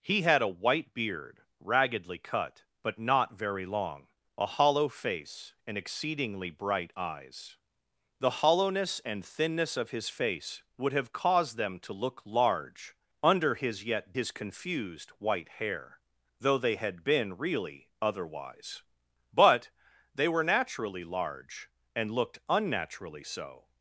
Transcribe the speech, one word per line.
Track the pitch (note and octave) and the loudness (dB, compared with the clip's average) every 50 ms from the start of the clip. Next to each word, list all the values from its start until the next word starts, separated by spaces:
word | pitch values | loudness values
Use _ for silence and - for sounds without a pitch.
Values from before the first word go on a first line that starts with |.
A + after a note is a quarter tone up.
| _ | _
He | - G3 G#3+ D#3+ | 0 0 2 6
had | E3+ D#3 C3+ | 6 6 6
a | A#2 | 4
white | G2+ F2+ E2+ F#2+ A#2+ C3+ E3 - - _ | 2 -2 2 4 4 4 4 0 -6 _
beard, | A#2+ A2+ G#2+ F#2 D#2 C#2 A#1 - - _ _ _ _ | -4 -4 -4 -4 -6 -10 -12 -18 -20 _ _ _ _
raggedly | - G2 A#2 C3 C3+ B2+ A#2+ G#2 E2+ F2 F2+ | -4 2 4 4 4 4 0 -6 -6 -6 -10
cut, | E2 - - - A2 E2+ C2+ _ - _ _ _ _ | -10 -6 -4 -2 -2 -2 -4 _ -20 _ _ _ _
but | _ A2 G2 | _ -6 -4
not | G#2+ A2+ A#2+ C3+ C3+ A#2 - A2+ | -4 0 2 4 4 2 0 -4
very | F#2 A2 G#2 G2+ F#2+ F#2 | -4 -4 -2 -2 -4 -4
long, | F#2 G2+ G#2 G2 E2 D2 C#2+ C#2+ _ _ _ _ _ _ | -2 -2 -2 -2 -2 -6 -10 -16 _ _ _ _ _ _
a | - G2+ | -4 -4
hollow | G2 - - C#3+ D3 C#3+ D3 D3+ C#3 | -4 2 4 4 4 6 4 0 0
face, | - - - B2 F#2+ E2 C#2+ - - - - - _ _ _ | -2 -6 -4 -4 -4 -4 -6 -12 -16 -16 -16 -18 _ _ _
and | - G#2 | -8 -8
exceedingly | G2+ F2+ - - - - D3+ D#3 D3 C#3 A2 G2 F#2+ F#2 F2+ | -6 -6 -8 -8 -6 -6 -6 -4 -4 -4 -4 -4 -6 -8 -8
bright | D#2 _ G2+ G2+ G2+ F#2+ F2 E2+ _ | -8 _ 0 0 0 0 0 -6 _
eyes. | F#2+ F#2 E2 D#2+ C#2+ C#2 C2 - - - - - _ _ _ _ _ _ _ _ _ _ _ _ _ | -6 -6 -6 -6 -8 -14 -16 -16 -16 -18 -18 -20 _ _ _ _ _ _ _ _ _ _ _ _ _
The | B2+ B2+ - - | 0 0 2 6
hollowness | - D3+ E3+ F3+ G3 G3 F#3+ G3 G3 F3 - - - | 6 6 6 6 4 2 0 -2 -2 -4 -6 -8 -6
and | A#2+ G#2+ G2+ F2+ | -6 -6 -6 -8
thinness | - - - D#3 E3 D#3+ E3 E3 D3+ - | -10 -2 -2 -2 0 0 -2 -2 -2 -2
of | C3+ A#2 - | -4 -4 -4
his | - A#2 G#2 - | -4 -6 -6 -6
face | - - C3 A2+ F2+ D2+ - - - - _ _ _ | -4 -2 0 0 0 -4 -8 -12 -12 -14 _ _ _
would | - B2+ C#3 | -4 -2 0
have | C3+ C#3+ B2+ - - | 0 0 -2 -2 -8
caused | - - F3+ F#3 F3 E3 B2+ A2 | 0 2 4 4 4 4 2 -2
them | A#2 G#2+ G2 F#2 F2+ | -4 -4 -4 -4 -8
to | - - G2+ | -10 -10 -6
look | F#2+ A#2 C3 B2+ - _ | -4 -4 -4 -4 -8 _
large, | G#2 A2 A#2+ B2 A2+ F#2+ D#2+ C#2+ B1+ - - - - - _ _ _ _ _ | -2 2 4 6 6 4 2 -2 -10 -16 -16 -18 -18 -18 _ _ _ _ _
under | - D#3+ F#3+ F#3 D#3 C#3 A#2 | 6 6 6 6 4 2 0
his | - C#3 A#2+ A2 G2+ G#2 | 2 -2 -2 -2 -4 -2
yet | A#2 A2+ G#2 - F#2+ F2+ | -2 -2 -2 -2 -4 -4
his | B2+ A#2 - | -4 -4 -4
confused | - - A2 G2+ - - - F3+ F3+ C#3 G#2+ F#2 E2 D2+ - - - _ | -4 -8 -8 -8 -8 -10 -8 -6 -4 -4 -4 -6 -8 -12 -16 -18 -16 _
white | G2+ G#2+ G#2 F2+ D#2+ - | 0 0 0 0 -2 -12
hair, | - - A2+ G#2+ F#2+ D#2 B1+ B1+ - _ _ _ _ _ _ _ _ _ | -8 -6 -4 -4 -4 -6 -8 -14 -20 _ _ _ _ _ _ _ _ _
though | A2+ C3+ C#3 C3 | 0 2 2 2
they | B2 A#2+ G#2+ | 2 0 0
had | - A2+ G#2 F2+ F2 D#2+ | 0 -2 -4 -6 -4 0
been | C3+ D3+ C#3 A2 G2 F#2 F2+ | 2 2 2 2 -2 -6 -6
really | C#3 F#3 E3 A#2 F#2 D2+ C#2+ C#2 - _ _ _ | -4 -2 -2 -2 -4 -6 -10 -14 -20 _ _ _
otherwise; | A2 A2 G2 G2 F2 D#2+ D#2 C#2+ C2+ B1+ - - - - - - _ _ _ _ _ _ _ _ _ _ | 0 0 0 -2 -8 -6 -8 -10 -10 -12 -14 -16 -14 -14 -14 -14 _ _ _ _ _ _ _ _ _ _
but, | - - G3 F#3 C3 A#2+ - - _ _ _ - _ _ _ _ | 6 8 8 8 8 6 0 -12 _ _ _ -20 _ _ _ _
they | _ C3 C#3+ E3+ | _ 0 0 2
were | E3 E3 D#3 | 2 2 2
naturally | D#3+ F#3+ A#3+ B3+ - - - A2+ G2+ F#2 F#2 F2 | 2 2 2 0 -2 -4 -6 -4 -4 -4 -6 -8
large, | E2 F2+ F2+ F2 D2+ C#2+ C2 C2 - - - - _ _ _ _ _ _ | -4 -2 -2 -2 -2 -4 -10 -14 -16 -16 -16 -16 _ _ _ _ _ _
and | A#2+ A2+ G#2+ | -4 -2 0
looked | A2+ B2 A#2 - - - _ - | 0 0 0 -2 -4 -18 _ 0
unnaturally | E3 G#3 A3 F3+ A#2+ F#2 D#2+ - - - G2 E2 D2+ D2+ | 0 2 2 0 0 -2 -2 -4 -8 -12 -12 -12 -12 -12
so. | C#2+ - - F#2 D#2 C2+ C2 - _ _ _ _ | -12 -10 -8 -8 -8 -10 -12 -20 _ _ _ _